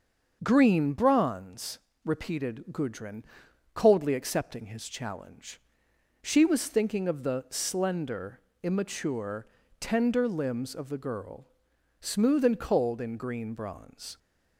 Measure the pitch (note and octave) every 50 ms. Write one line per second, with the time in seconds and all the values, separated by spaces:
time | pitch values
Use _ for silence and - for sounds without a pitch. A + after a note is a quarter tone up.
0 | _ _ _ _ _ _ _ _ - - A#3 C#4+ C#4 A#3 F#3 E3 D3 C#3+ C#3+ -
1 | A3+ C4+ C#4 B3+ F3+ B2+ G#2 F#2 F#2+ F#2+ F2+ - - - - - _ _ _ _
2 | _ D#3+ D#3 D3+ - - E3+ D3 C3+ B2 A2+ C3 - - - - D3+ B2 A2+ -
3 | A2+ G#2 G2+ A2 - - - - - _ _ _ _ _ _ - - A3 G3+ F3
4 | D3 D3 C3+ C3 C3+ - - E3 - - - A#2 A2+ G2+ A2 A2+ - - - -
5 | B2 G#2+ F#2+ - - F#2 F2 - - - - _ _ _ _ _ _ _ _ _
6 | _ _ _ _ - - - D4 D#4+ E4 E4 A#3 - - - A3 G#3+ G#3 - G3
7 | F#3 F3+ D#3+ C#3+ B2 C3+ B2+ C3 C3 _ - - - - - F#3 F#3+ F#3+ F3+ F3
8 | D#3 B2 A2+ F#2+ F2+ G2+ B2+ _ _ _ _ _ - F3 F#3 G3 G3 - - -
9 | - D#3 C3 A2+ G#2 G2+ G#2 A2 - _ _ _ _ _ _ _ - - A3 A#3
10 | A#3 A#3+ A3+ B3 B3 A#3 F#3+ D#3 C#3+ B2+ A#2+ A#2 C3 B2+ - - C#3 C3 D3 C#3
11 | C3+ C#3 A#2 G2+ F2+ - - - - _ _ _ _ _ _ _ _ _ _ _
12 | - - - G3+ G#3+ C4 D4 D4+ B3+ B3 A3+ - - - G#3 D#3+ B2 A#2+ A#2 A#2
13 | B2 A2+ A2+ A2+ B2+ B2 A#2+ A#2 A2+ A2 A2+ A2 A2 G2+ F#2 - - - - _
14 | - - - _ _ _ _ _ _ _ _